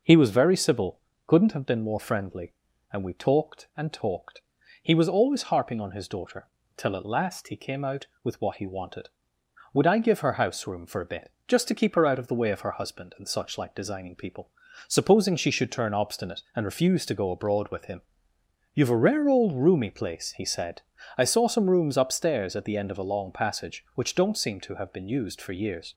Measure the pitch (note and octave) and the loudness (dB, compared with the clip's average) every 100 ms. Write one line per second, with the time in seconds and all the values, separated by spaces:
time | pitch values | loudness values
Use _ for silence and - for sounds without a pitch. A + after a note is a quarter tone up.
0 | - E3 B2 G#2 D#3+ F#3 - A#2+ F#2 - | 10 8 8 6 4 4 2 0 -2 -6
1 | _ _ - D#3+ G#3+ D3 C3+ A#2 A2 G#2+ | _ _ 4 6 6 0 -2 -2 -2 -4
2 | - A2 F#2+ F#2 F2 _ _ _ _ G2+ | -2 -4 -4 -10 -14 _ _ _ _ -8
3 | F#2+ - - D3 D3+ - - - D#3 - | -8 -2 2 2 0 -16 -18 -8 -8 -4
4 | G#2+ F2 - - _ _ _ - - D#3+ | -6 -6 -10 -20 _ _ _ -10 2 2
5 | E3 F#3 C4 C#4+ - D#3 - A#2 G2+ G2+ | 4 2 2 0 0 -2 0 -6 -6 -10
6 | F#2 G2 E2 F#2+ - _ _ - A#2 F#2+ | -8 -10 -10 -14 -18 _ _ -6 -4 -4
7 | G2 B2 F3+ - - G#2 - C3+ C#3 C#3 | -4 -4 -4 -8 -14 -12 -10 -8 -6 -8
8 | - _ - - G2+ - G2 F#2+ F2+ - | -12 _ -8 -4 -6 -6 -8 -8 -10 -14
9 | - _ _ _ _ _ - C#3 D3 A3 | -16 _ _ _ _ _ -4 2 2 2
10 | A3+ G#3 C#3 A#2+ G#2 - - F2+ F2 G2+ | 2 0 0 0 -2 -2 -10 -10 -8 -8
11 | F2 F2 - _ - B3 - G#3+ G#3+ F3 | -8 -10 -14 _ 0 0 0 -2 0 2
12 | D3+ C3 A#2+ A#2+ A2+ F#2+ G#2 - G2+ - | 2 0 -4 -2 0 -2 -6 -6 -10 -12
13 | F2+ - G2+ - F#2+ - - - G2 F#2+ | -18 -16 -6 -6 -6 -10 -10 -8 -8 -10
14 | F#2 F2+ F#2+ - - _ _ - - - | -12 -12 -12 -12 -20 _ _ -20 -2 0
15 | C3 G#3+ G3 E3+ D3 - - - A2+ G#2 | 6 6 6 0 0 0 -2 -2 0 0
16 | G#2 - F#2 G2 _ - G#2 - F3 F3+ | -2 -4 -10 -10 _ -6 -6 0 2 2
17 | - G#2 G2 F2+ G#2 G#2 G2+ F2+ - F2+ | -2 -4 -4 -2 0 0 -2 -10 -10 -14
18 | _ _ _ _ _ _ _ - B2+ A#2 | _ _ _ _ _ _ _ 0 2 6
19 | D#3 D4+ C#4+ C4 A3 C3 D3 F3 G2+ - | 4 4 2 4 2 4 4 4 0 -4
20 | G2 E2 - - F#2+ - F2 - _ _ | -8 -6 -10 -8 -6 -4 -6 -10 _ _
21 | - - B2 A3+ A#3 - F#3+ F3+ D3+ C#3 | -10 -2 2 2 2 2 4 4 2 2
22 | - - E3+ C3 F#2+ G#2+ G2+ G#2 G2 F#2+ | 0 0 0 0 -2 -4 -4 -4 -4 -6
23 | F#2+ G2+ F#2+ - A2 - F2 - _ - | -4 -4 -4 0 0 0 -10 -12 _ -4
24 | B2 - F#3+ G#3+ - F#2+ - G2 G2 G2+ | -2 2 2 2 -4 -6 -8 -8 -8 -8
25 | F#2+ C3+ F#2+ - - F#2 G#2+ E2+ - | -4 -2 -2 -8 -10 -4 -4 -4 -10